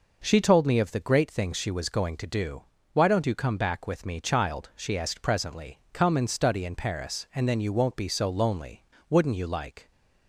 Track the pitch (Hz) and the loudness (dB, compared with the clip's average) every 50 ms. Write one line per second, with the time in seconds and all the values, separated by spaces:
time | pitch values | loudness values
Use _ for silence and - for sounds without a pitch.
0 | _ _ _ _ - - - 214 202 - 190 170 147 139 123 117 107 - - 107 | _ _ _ _ 0 4 4 4 6 6 6 6 6 4 2 2 2 0 -2 -8
1 | - - 135 143 156 - - - 101 87 85 - - 107 92 90 80 - - 110 | 0 4 4 4 4 2 -2 -4 -4 -2 -4 -4 -4 -4 -4 -4 -4 -2 -2 -2
2 | 92 85 80 - - 87 - 107 92 76 69 - - _ _ _ _ _ _ 147 | -2 -2 -4 -8 -8 -6 -4 -4 -4 -4 -8 -12 -16 _ _ _ _ _ _ 2
3 | 160 185 208 190 147 131 110 - - 127 110 98 107 92 87 - - - 90 - | 4 4 4 2 2 0 -2 0 -2 -2 -2 0 -2 -2 -2 -4 -6 -8 -8 -6
4 | - 95 85 82 - - 139 127 104 85 73 69 - - _ - - - 104 87 | -6 -8 -8 -6 -4 0 0 0 0 0 -2 -8 -10 -14 _ -10 -6 -4 -4 -4
5 | 82 - - - - - 113 98 - 85 78 82 78 67 - _ _ _ - - | -4 -6 -8 -4 -2 -2 0 0 -2 -6 -8 -12 -14 -14 -16 _ _ _ -2 0
6 | 175 180 165 139 123 113 - - - 127 104 101 90 87 87 - - 117 87 73 | 2 2 4 2 0 0 0 0 0 0 2 0 -4 -6 -6 -4 -4 -4 -4 -4
7 | 65 - - - - _ - 131 123 123 120 113 104 104 98 113 127 127 - - | -8 -8 -10 -10 -10 _ -4 -2 0 0 0 0 0 0 2 2 0 0 0 -4
8 | 101 90 - - 107 95 90 92 113 113 101 85 71 62 62 _ _ _ _ - | -6 -4 -2 -2 -2 -2 0 0 0 0 0 -2 -6 -12 -16 _ _ _ _ -20
9 | _ _ 147 170 165 147 110 92 90 82 87 82 73 73 _ - - _ _ _ | _ _ 2 2 4 2 -2 -2 -4 -4 -4 -6 -8 -10 _ -20 -20 _ _ _
10 | _ _ _ _ _ | _ _ _ _ _